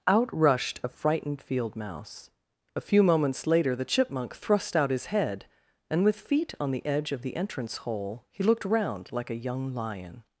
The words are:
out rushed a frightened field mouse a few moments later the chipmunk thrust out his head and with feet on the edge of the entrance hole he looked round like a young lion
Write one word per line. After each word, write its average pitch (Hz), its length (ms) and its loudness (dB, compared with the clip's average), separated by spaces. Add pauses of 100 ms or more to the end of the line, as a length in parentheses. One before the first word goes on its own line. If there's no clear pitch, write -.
out 220 260 4
rushed 147 480 2
a 123 80 -4
frightened 151 540 -2
field 120 320 -4
mouse 104 560 -10 (440)
a 143 60 -2
few 202 220 6
moments 156 420 2
later 151 300 4
the 127 100 -4
chipmunk 131 500 0
thrust - 400 0
out 143 140 2
his 131 180 -2
head 123 380 -2 (460)
and 165 120 2
with 208 120 4
feet - 440 -2
on 139 120 -2
the 131 160 -4
edge 147 240 -2
of 127 100 -4
the 123 140 -6
entrance 135 420 -6
hole 107 540 -6
he - 120 -6
looked 226 220 2
round 185 460 -2
like 123 180 -4
a 117 160 -4
young 131 300 -4
lion 107 480 -8 (160)